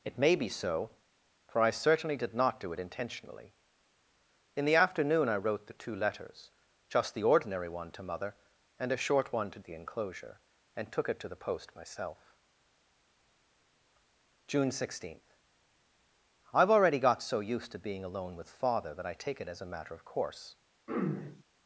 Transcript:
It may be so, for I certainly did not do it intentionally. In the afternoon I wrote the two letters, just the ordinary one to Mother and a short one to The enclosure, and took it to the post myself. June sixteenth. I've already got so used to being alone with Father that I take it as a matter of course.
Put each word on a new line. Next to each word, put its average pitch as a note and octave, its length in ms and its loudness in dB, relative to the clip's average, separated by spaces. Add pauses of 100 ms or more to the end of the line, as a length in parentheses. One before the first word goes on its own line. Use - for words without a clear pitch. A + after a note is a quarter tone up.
It G#2 140 -8
may D3+ 180 6
be B2+ 140 -2
so, F#2 400 -2 (580)
for - 140 2
I A2+ 80 6
certainly D#3 460 2
did A#2+ 180 -4
not B2 260 2
do F2 140 -4
it E2 60 -4
intentionally. F#2 720 -8 (1000)
In C#3+ 100 0
the D3+ 100 4
afternoon D#3+ 540 4
I G#2+ 80 2
wrote G#2 300 0
the - 120 -16
two A2+ 160 -6
letters, - 540 -4 (400)
just - 240 2
the G#2+ 100 -2
ordinary G#2+ 460 4
one E2+ 220 -8
to G2 120 -14
Mother F#2 320 -6 (440)
and B2+ 120 -2
a C3 60 2
short C#3 340 2
one G#2 200 0
to - 120 -14
The E2+ 100 -12
enclosure, E2 680 -8 (360)
and A2 160 -8
took - 160 -2
it A2+ 120 -2
to G#2+ 80 -10
the F2+ 80 -10
post - 380 -6
myself. E2 440 -10 (2250)
June C#3 240 2
sixteenth. - 640 -8 (1200)
I've F3 160 6
already F#3 300 6
got A#2+ 220 4
so A#2 180 -2
used A#2 320 -4
to G2 80 -12
being F#2+ 240 -6
alone F2+ 320 -6
with E2 120 -12
Father G#2 460 -2
that F2 120 -8
I F2 80 -4
take - 260 -6
it F2 80 -8
as F2 120 -10
a F#2+ 60 -8
matter E2+ 280 -8
of E2 100 -16
course. - 540 -6 (1080)